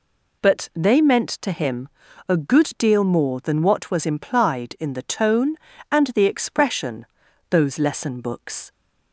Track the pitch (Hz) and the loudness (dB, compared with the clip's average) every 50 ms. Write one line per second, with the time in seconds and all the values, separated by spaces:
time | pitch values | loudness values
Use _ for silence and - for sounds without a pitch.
0 | _ _ _ _ _ _ _ _ - 196 - - - - _ 165 160 196 233 302 | _ _ _ _ _ _ _ _ 2 2 2 2 -4 -12 _ -2 2 2 4 4
1 | 311 285 254 240 180 - - - - 202 170 - 160 135 123 120 131 - _ _ | 4 4 4 2 0 -2 -10 -8 -6 -8 -4 -2 -2 -4 -4 -4 -8 -12 _ _
2 | _ - - - - - 185 170 143 - 247 294 320 - - _ 233 220 214 208 | _ -20 -20 -16 -4 -2 -2 -2 0 2 2 2 2 2 -2 _ 2 2 4 4
3 | 202 190 180 170 147 135 127 127 _ 160 151 151 160 190 208 - - - 190 165 | 2 2 2 2 2 0 -2 -4 _ -2 0 2 2 2 2 0 -2 -4 -4 -2
4 | - 160 151 151 - - - 247 226 170 135 123 120 120 - _ 160 147 131 127 | -2 -2 -4 -4 -6 -2 0 2 2 2 0 -4 -8 -10 -10 _ -6 -6 -6 -8
5 | - - - - 220 214 220 233 262 294 311 - _ - - - - _ 285 302 | -8 -8 -4 -2 0 2 2 2 0 -2 -4 -6 _ -20 -20 -20 -6 _ 2 2
6 | 294 262 - 214 196 196 - - - - _ - 294 254 - - - 127 113 113 | 2 2 2 2 2 2 2 -4 -10 -4 _ 0 0 0 -2 -6 -6 -8 -8 -10
7 | 117 _ _ _ _ _ _ _ _ _ - 170 151 139 - 156 147 143 135 - | -14 _ _ _ _ _ _ _ _ _ 2 2 2 2 0 -2 -2 -2 -2 -4
8 | - 147 123 123 117 123 120 - _ - - - - - _ _ _ _ _ _ | -8 -8 -8 -6 -6 -8 -8 -8 _ -14 -14 -14 -16 -18 _ _ _ _ _ _
9 | _ _ | _ _